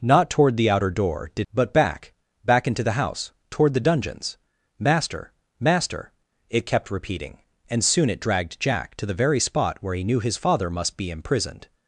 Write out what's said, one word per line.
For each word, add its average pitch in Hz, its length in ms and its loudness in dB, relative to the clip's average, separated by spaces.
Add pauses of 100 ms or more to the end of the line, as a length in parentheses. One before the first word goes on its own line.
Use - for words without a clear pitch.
Not 143 280 4
toward 135 280 4
the 113 120 4
outer 98 200 2
door 87 460 -2
did 107 180 -2
but 120 200 0
back, 113 400 0 (320)
back 123 220 4
into 120 160 -2
the 110 100 0
house, 113 400 -4 (180)
toward 147 240 2
the 127 60 2
dungeons. 135 560 -2 (420)
"Master! - 540 -2 (260)
Master!" - 540 0 (380)
it 113 160 0
kept - 240 -2
repeating, 90 480 -8 (320)
and 117 120 0
soon 151 280 2
it 85 100 -4
dragged 92 400 -2
Jack 113 360 -4
to 107 100 -6
the 101 80 -4
very 127 260 2
spot - 400 -2
where 92 140 -4
he 92 100 -4
knew 120 160 0
his 110 160 -4
father 127 340 0
must 85 260 -6
be 90 140 -4
imprisoned. - 580 -4 (200)